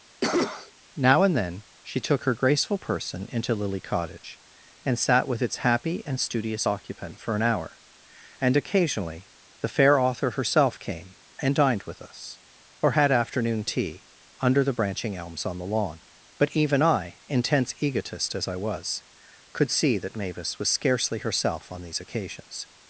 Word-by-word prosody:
Now 135 +7 +6
and 185 -5 +4
then 95 -2 -2 0.2
she 130 - -4
took 140 -1 0
her 130 -2 +2
graceful 145 - +2
person 95 - -5
into 120 0 -1
Lily 100 -3 -3
Cottage 85 -3 -6 0.4
and 125 -3 0
sat 125 +1 +4
with 125 -1 -2
its 120 - -1
happy 125 +7 +1
and 130 -3 -3
studious 110 -1 -1
occupant 100 -1 -5
for 110 - -3
an 105 - 0
hour, 115 -1 -1 0.6
and 130 +1 +3
occasionally 105 - 0 0.3
the - - -2
fair 140 0 +6
author 125 -1 +1
herself - - +3
came 95 -1 -9 0.2
and 135 +1 +2
dined 135 -8 +3
with - - -11
us, - - -13 0.4
or - - +5
had 145 -2 +5
'afternoon 115 -2 +1
tea' - - -3 0.3
under 135 +2 +4
the 135 -1 0
branching 105 -1 -2
elms 85 -3 -7
on 90 -4 -5
the 90 - -7
lawn, 100 -6 -2 0.4
but 145 +2 +2
even 150 -2 +3
I, 105 - +2
intense 130 0 +1
egotist 145 -4 -2
as - - -2
I 90 -1 -4
was, 105 +2 -3 0.5
could - - +1
see - - +3
that - - -8
Mavis 95 -5 -5
was - - 0
scarcely - - +2
herself - - -1
on 90 0 -10
these 85 -2 -4
occasions. - - -8
120 Hz, 160 wpm, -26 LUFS, 100-135 Hz, 0.6 s, Now